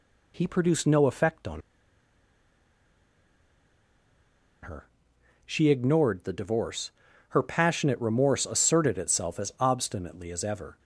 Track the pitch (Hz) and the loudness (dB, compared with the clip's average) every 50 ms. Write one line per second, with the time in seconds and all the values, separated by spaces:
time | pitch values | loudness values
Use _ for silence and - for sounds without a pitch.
0 | _ _ _ _ _ _ _ - 170 180 - 185 165 180 165 - - 151 151 147 | _ _ _ _ _ _ _ -4 -4 -2 0 0 2 2 2 2 4 4 6 6
1 | 147 127 - - 165 160 - _ - 82 78 78 - _ _ _ _ _ _ _ | 6 4 4 2 0 0 0 _ -10 -10 -10 -10 -12 _ _ _ _ _ _ _
2 | _ _ _ _ _ _ _ _ _ _ _ _ _ _ _ _ _ _ _ _ | _ _ _ _ _ _ _ _ _ _ _ _ _ _ _ _ _ _ _ _
3 | _ _ _ _ _ _ _ _ _ _ _ _ _ _ _ _ _ _ _ _ | _ _ _ _ _ _ _ _ _ _ _ _ _ _ _ _ _ _ _ _
4 | _ _ _ _ _ _ _ _ _ _ _ _ - - 80 71 - _ _ _ | _ _ _ _ _ _ _ _ _ _ _ _ -16 -14 -14 -16 -16 _ _ _
5 | _ _ _ _ _ _ _ _ _ - - - 156 147 143 123 120 131 151 160 | _ _ _ _ _ _ _ _ _ -8 0 2 4 4 4 4 2 2 2 2
6 | 156 117 98 90 _ 98 90 87 98 90 110 113 95 80 - - - - _ _ | 2 0 0 -4 _ -10 -8 -8 -4 -2 -2 -2 -2 -4 -6 -10 -12 -12 _ _
7 | _ _ _ _ _ _ - 151 127 - - - 165 170 156 - - 147 120 107 | _ _ _ _ _ _ 0 0 0 0 0 0 2 2 0 0 0 -2 0 0
8 | 120 110 110 123 135 139 127 - - - 110 - - - 160 165 156 135 92 95 | -2 -2 0 2 2 2 2 0 -2 -4 0 0 2 4 2 4 2 2 0 -2
9 | 85 - - - 95 85 85 - 101 - - - 127 131 127 127 - - - 101 | -2 -2 -2 -2 -2 -6 -6 -6 -8 -8 -2 0 0 0 2 0 -4 -6 -6 -8
10 | 90 82 76 87 87 85 87 85 - 104 107 98 78 - - _ _ | -8 -10 -12 -12 -12 -10 -8 -6 -4 -6 -6 -6 -10 -16 -16 _ _